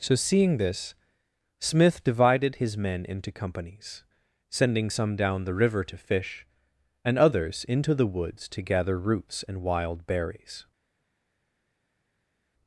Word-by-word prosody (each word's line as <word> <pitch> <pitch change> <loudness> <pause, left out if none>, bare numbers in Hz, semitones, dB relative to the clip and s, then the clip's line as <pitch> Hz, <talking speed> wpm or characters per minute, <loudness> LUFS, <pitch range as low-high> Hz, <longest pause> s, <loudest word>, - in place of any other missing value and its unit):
So 130 - +3
seeing 185 +5 +4
this 95 -3 -3 0.6
Smith 165 +1 +4
divided 130 +2 +4
his 115 -5 -4
men 90 -3 -4
into 95 +2 -9
companies, 95 0 -10 0.4
sending 110 -5 +1
some 105 -1 -2
down 95 -2 -1
the 95 -1 -4
river 110 -2 +2
to 90 0 -13
fish, 95 +1 -4 0.6
and 120 +1 +1
others 150 - +3
into 145 +5 +1
the 130 -4 +3
woods 90 +2 -6
to 105 - -8
gather 95 -1 0
roots 105 -1 -3
and 95 -2 -9
wild 85 -1 -3
berries. 85 -2 -6
100 Hz, 130 wpm, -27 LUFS, 90-125 Hz, 0.6 s, seeing